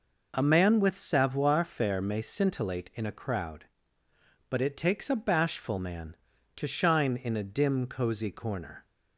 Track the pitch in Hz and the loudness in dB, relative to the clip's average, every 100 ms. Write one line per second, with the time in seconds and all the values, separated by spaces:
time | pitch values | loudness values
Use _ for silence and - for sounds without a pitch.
0 | _ _ _ - 143 160 196 226 196 - | _ _ _ 0 4 6 6 4 2 0
1 | - 143 135 135 143 151 170 - 107 95 | 0 2 2 2 2 2 0 0 0 2
2 | 98 107 110 - 196 - 101 90 - - | 0 -2 -4 0 0 0 -4 -4 -6 -6
3 | 110 - - 113 82 78 - _ _ _ | -6 -6 -4 -4 -4 -10 -18 _ _ _
4 | _ _ _ _ _ 123 135 135 175 208 | _ _ _ _ _ -2 -2 0 -2 -2
5 | - 247 214 165 165 - - 98 92 85 | -2 -2 2 2 2 -4 -4 -4 -2 -6
6 | 80 - _ _ _ - 143 - 175 160 | -8 -12 _ _ _ -8 -6 0 2 4
7 | 139 123 123 110 98 104 143 135 123 - | 2 0 -2 -2 -2 0 2 2 -2 0
8 | 120 107 110 - 113 95 82 - _ _ | 0 0 -4 -4 -4 -4 -6 -16 _ _
9 | _ | _